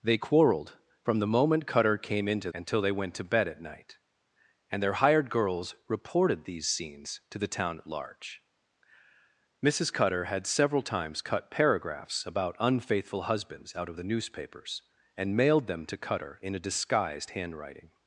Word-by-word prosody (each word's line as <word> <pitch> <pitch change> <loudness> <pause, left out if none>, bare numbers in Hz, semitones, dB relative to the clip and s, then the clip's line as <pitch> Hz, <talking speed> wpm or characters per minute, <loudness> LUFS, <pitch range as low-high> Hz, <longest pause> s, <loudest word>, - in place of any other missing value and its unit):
They 115 +1 +4
quarreled 155 +8 +4 0.3
from 115 -2 +2
the 105 - +1
moment 145 +7 +4
Cutter 110 -3 +4
came 105 -1 -2
into 105 -3 -1
until 90 +5 -1
they 100 - +3
went 95 -3 -4
to - - -5
bed 90 - +3
at - - -9
night, - - -15 0.7
and 100 +1 -2
their 100 0 +2
hired 150 +8 +5
girls 95 -6 -1
reported 175 +11 +1
these 85 -5 -4
scenes 70 -1 -3
to - - -9
the - - -1
town 85 -2 -3
at - - -21
large. - - -9 1.2
Missus 150 +3 +3
Cutter 90 -2 +1
had 95 0 -3
several 145 +4 +3
times 80 -7 -4
cut - - -3
paragraphs - - +1
about 90 -3 -2
unfaithful 115 -5 0
husbands 105 +2 -4
out 90 0 -5
of 85 - -12
the 90 - -8
newspapers 110 +4 -6 0.3
and 100 +2 -2
mailed 145 +1 +5
them 80 -3 -6
to - - -6
Cutter - - -5
in 95 0 -5
a 95 - -4
disguised 95 +2 -1
handwriting. 85 -5 -9
100 Hz, 165 wpm, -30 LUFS, 90-120 Hz, 1.2 s, hired